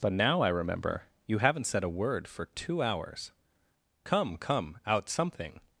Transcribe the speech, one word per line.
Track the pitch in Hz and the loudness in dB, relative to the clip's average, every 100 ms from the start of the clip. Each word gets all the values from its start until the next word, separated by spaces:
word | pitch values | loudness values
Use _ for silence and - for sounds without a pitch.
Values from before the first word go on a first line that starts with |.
But | 110 | 2
now | 92 117 175 | 4 4 4
I | 104 | 4
remember, | 87 87 87 85 85 - _ - | 2 0 -2 -2 -4 -8 _ -2
you | 107 | 4
haven't | 131 156 120 | 4 4 -2
said | 104 | 0
a | 92 | 0
word | 85 117 110 - | -2 -2 -2 -6
for | - 85 | -10 -10
two | - - 170 | -8 -4 -2
hours. | 120 92 - - - _ _ _ _ _ _ _ | 0 -2 -4 -10 -16 _ _ _ _ _ _ _
Come, | - 196 143 82 | 0 0 0 -4
come, | - 143 78 73 | 0 0 0 -6
out | - 107 - | 0 0 0
something!" | - 170 - 80 - _ _ | -2 -2 -4 -10 -10 _ _